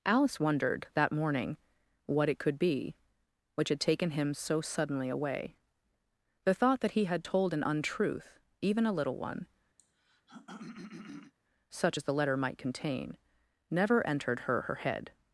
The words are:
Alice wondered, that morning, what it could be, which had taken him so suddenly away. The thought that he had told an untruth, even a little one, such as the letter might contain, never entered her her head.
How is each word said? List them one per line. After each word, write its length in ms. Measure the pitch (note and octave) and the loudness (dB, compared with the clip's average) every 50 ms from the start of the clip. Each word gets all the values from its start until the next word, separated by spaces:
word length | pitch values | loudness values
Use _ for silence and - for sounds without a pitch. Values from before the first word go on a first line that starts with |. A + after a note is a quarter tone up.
| _ | _
Alice 340 | F#3+ G#3+ B3+ C#4+ C4 - - | 4 4 6 4 2 2 2
wondered, 480 | D3+ D#3 D3+ C#3 C3+ B2+ - - - - _ | 2 2 4 2 2 0 0 -2 -6 -2 _
that 160 | D#3 D3 - | 2 2 2
morning, 460 | D3 D3+ D#3 D#3 C#3+ B2+ G#2 D2+ D3+ - _ _ _ _ _ _ _ _ _ | 2 0 0 0 0 0 -2 -4 -6 -10 _ _ _ _ _ _ _ _ _
what 220 | - C#3+ D3+ D3+ D3 | 0 2 2 2 2
it 100 | C#3 _ | 0 _
could 180 | - D#3 D3 | 0 -2 0
be, 380 | C#3+ F3 F3+ D3 B2 - - - _ _ _ _ _ _ _ _ _ _ _ _ | 2 0 0 2 0 -4 -6 -10 _ _ _ _ _ _ _ _ _ _ _ _
which 160 | - D#3 - | -2 0 0
had 100 | D3+ D3 | 0 0
taken 320 | - - D#3+ - F3+ E3+ | 2 2 2 2 0 -2
him 220 | C#3+ D3+ D3 C#3+ D3 | 0 0 0 0 -2
so 260 | - - - D#3+ D#3+ | -4 -2 -2 -2 -2
suddenly 500 | D#3 - - - D#3 C#3 C#3 C3+ C3 B2+ | -2 -2 -2 -2 -2 0 -2 -2 -2 -2
away. 440 | C3 C3+ D3 C#3+ - - - - - _ _ _ _ _ _ _ _ _ _ _ _ _ _ _ _ _ _ | -2 -2 -2 -2 -4 -4 -6 -10 -12 _ _ _ _ _ _ _ _ _ _ _ _ _ _ _ _ _ _
The 120 | F#3+ F#3 | 2 2
thought 240 | - A#3+ B3+ C4+ - | 4 4 2 4 2
that 120 | - G#3 | 0 0
he 140 | - A3 G#3 | 2 2 2
had 180 | E3+ F3+ E3 | 2 0 -2
told 320 | - - - F#3+ F#3+ F3+ E3+ | -2 0 2 2 2 2 0
an 100 | D3+ - | 0 0
untruth, 760 | - D3+ D3+ D3+ - - - G#3+ D3+ C3+ - - - - _ _ _ _ _ | 0 0 0 -2 -2 -2 0 0 0 0 -4 -10 -14 -20 _ _ _ _ _
even 240 | - G3 G#3 A3+ A3+ | 0 0 2 2 2
a 80 | A3 G3+ | 2 2
little 240 | D#3+ C#3 C3 B2+ | 0 0 -2 -2
one, 300 | - - - - - F3 _ _ _ _ _ _ - _ _ _ _ _ _ _ _ _ _ - - - - - - - - - - F3 G#3+ - - - - - - - - _ _ _ _ _ _ _ _ | -4 -6 -6 -6 -8 -10 _ _ _ _ _ _ -20 _ _ _ _ _ _ _ _ _ _ -20 -20 -18 -16 -14 -14 -14 -14 -14 -14 -14 -14 -14 -14 -14 -14 -14 -16 -18 -20 _ _ _ _ _ _ _ _
such 280 | - - - F3 - | -4 0 0 0 0
as 80 | D3+ - | 0 -2
the 100 | - C#3 | 0 0
letter 220 | D3 D3 C#3 C3+ | 2 2 2 2
might 220 | C3+ C3+ B2+ - - | 2 0 -2 -4 -4
contain, 600 | - B2+ B2 - - D#3 C3 - C#2 - - _ _ _ _ _ _ _ _ _ _ _ | -6 -6 -4 -2 -4 -4 -4 -4 -6 -8 -12 _ _ _ _ _ _ _ _ _ _ _
never 340 | D#3+ E3+ G3 G#3+ A#3+ A#3 - | 0 2 4 4 4 2 4
entered 340 | - D3 C#3+ - - A#2+ - | 2 0 0 0 -2 -2 -2
her 220 | - - B2 - | 0 0 0 0
her 140 | - - - | 0 -4 -6
head. 360 | - - C#3+ G#2 - - - _ _ _ _ | -2 -2 -2 -2 -4 -8 -12 _ _ _ _